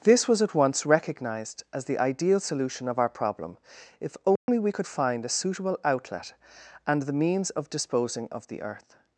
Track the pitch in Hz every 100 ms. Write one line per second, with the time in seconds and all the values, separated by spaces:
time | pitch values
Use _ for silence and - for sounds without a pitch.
0 | 208 240 - 220 - 156 135 - 147 156
1 | - 147 123 110 110 - - 135 127 135
2 | 131 135 175 196 - 147 131 - 127 123
3 | 120 - 107 101 82 90 _ - - _
4 | 156 - - 196 - 240 208 202 185 -
5 | 131 120 120 - 185 185 185 185 156 131
6 | - 87 - _ _ - - - - 147
7 | 139 143 165 190 185 - 147 151 - 120
8 | 120 120 117 117 - - 101 101 _ _
9 | _